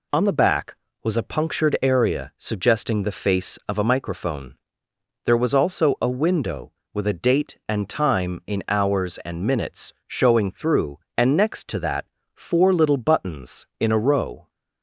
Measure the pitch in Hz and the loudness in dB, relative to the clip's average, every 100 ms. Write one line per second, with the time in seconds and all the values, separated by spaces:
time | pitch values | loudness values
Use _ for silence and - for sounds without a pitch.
0 | _ 151 202 135 107 73 - - _ _ | _ 0 0 4 4 2 -4 -20 _ _
1 | 117 107 - - 160 - 156 - 135 131 | -2 -2 -2 -4 -2 0 0 2 2 2
2 | 107 78 67 _ - 104 120 110 - 107 | 2 0 -6 _ -6 0 2 2 0 -2
3 | 98 - 104 92 - - - 101 110 131 | -2 -2 0 0 0 -6 -4 -2 0 0
4 | - 92 87 73 64 - _ _ _ _ | -2 -6 -4 -6 -10 -18 _ _ _ _
5 | _ _ - 120 120 135 170 - 151 - | _ _ 0 2 4 2 2 2 0 2
6 | 127 127 165 180 98 71 62 _ _ 101 | -2 0 0 0 -2 -6 -10 _ _ -2
7 | 101 87 123 139 147 - - 104 101 - | -2 0 2 0 -2 -10 -4 -4 -4 -2
8 | 147 104 90 90 - 101 - 104 101 98 | 0 0 -2 -6 -4 -6 -2 0 2 0
9 | 90 - 85 85 104 127 80 - - _ | -2 -6 -8 -4 -2 -2 -2 -4 -6 _
10 | _ - 127 117 101 - 156 143 76 71 | _ 2 4 4 0 -4 0 0 -2 -10
11 | _ - 123 151 214 - - 95 80 71 | _ 0 2 2 0 -2 -6 -4 -4 -4
12 | - _ _ _ - 170 185 180 151 139 | -8 _ _ _ -4 2 4 4 2 2
13 | 117 156 92 76 64 - - _ 110 110 | 2 0 -2 -8 -8 -10 -10 _ 0 2
14 | 120 143 69 64 _ _ _ _ | 2 0 -2 -10 _ _ _ _